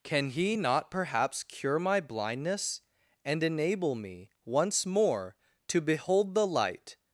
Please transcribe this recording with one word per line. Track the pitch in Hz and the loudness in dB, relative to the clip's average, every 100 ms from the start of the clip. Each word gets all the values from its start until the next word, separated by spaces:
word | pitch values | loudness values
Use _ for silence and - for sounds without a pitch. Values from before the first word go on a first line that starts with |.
Can | - 147 139 | 0 0 0
he | 127 190 220 | 0 0 0
not | 143 139 - | 2 2 0
perhaps | 185 165 117 135 - | -4 0 0 0 -2
cure | - - 135 147 | -12 -4 -2 0
my | 185 196 | 2 0
blindness | 147 113 107 123 156 196 - - _ _ _ _ | -2 -4 -4 -2 -4 -2 -4 -6 _ _ _ _
and | 139 160 | -4 0
enable | 160 156 160 202 170 120 | 0 0 0 0 0 -2
me | 101 90 95 _ - | -6 -12 -18 _ -2
once | 131 185 - 185 | 0 2 0 0
more | 196 214 110 92 - _ _ - | 2 4 2 -4 -12 _ _ -2
to | 175 | 0
behold | 151 156 - 190 202 | 2 0 2 2 4
the | 196 202 | 2 2
light | 147 98 90 - - _ | 2 0 -2 -16 -20 _